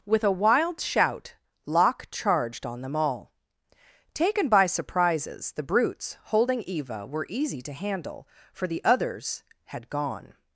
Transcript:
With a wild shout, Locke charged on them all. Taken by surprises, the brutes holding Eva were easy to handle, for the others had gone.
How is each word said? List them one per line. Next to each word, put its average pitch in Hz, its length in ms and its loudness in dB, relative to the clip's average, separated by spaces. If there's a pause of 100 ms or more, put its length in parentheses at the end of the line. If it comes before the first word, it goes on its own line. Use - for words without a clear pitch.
With 208 180 2
a 208 80 4
wild 240 500 2
shout, 139 540 0 (320)
Locke 170 420 2
charged 143 560 -2
on 120 160 -6
them 135 140 -6
all. 143 360 0 (840)
Taken 370 340 2
by 196 160 6
surprises, 170 840 -2
the 151 120 -6
brutes 165 640 -2
holding 240 380 0
Eva 123 420 -6
were 147 240 -6
easy 214 320 -4
to 139 120 -8
handle, 156 540 -6 (240)
for - 160 -6
the 160 160 -4
others 139 600 0 (220)
had - 260 -10
gone. 120 420 -4 (220)